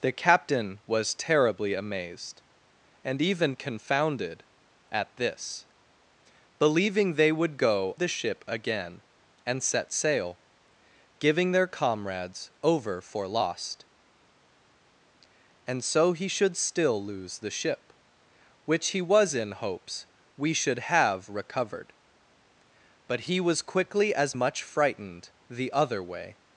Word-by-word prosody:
The 130 - +2
captain 130 - +3
was 110 -1 +1
terribly 100 -1 +2
amazed, 95 -4 -7 0.6
and 130 +2 -3
even 165 -5 +2
confounded, 140 +5 -2 0.5
at - - -3
this, - - -4 0.9
believing 185 +5 +4
they 155 0 +6
would 160 -1 0
go 95 -7 +2
the 180 - +2
ship - - -3
again - - -4 0.4
and 125 +2 -2
set - - 0
sail, 90 - 0 0.8
giving 175 +5 +4
their 185 0 +4
comrades 95 - -3
over 125 - +1
for 100 +1 -6
lost, - - -3 1.8
and 125 0 -4
so 160 +8 +4
he 190 +3 -4
should 190 -1 +2
still 155 - +2
lose 95 -3 -9
the - - -7
ship, - - -3 0.7
which 165 +2 +2
he 190 - -1
was 200 -2 +5
in 110 -4 -2
hopes 95 - -7 0.3
we 150 +3 0
should - - +1
have 95 +2 +3
recovered; 100 0 -6 1.1
but 125 -1 -2
he 180 +6 0
was 170 -3 +2
quickly 205 +3 +1
as 140 -1 +1
much 125 0 -1
frightened 105 - -1 0.2
the 125 +1 -5
other 140 -8 +1
way. 90 -1 -11
140 Hz, 120 wpm, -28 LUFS, 105-170 Hz, 1.8 s, they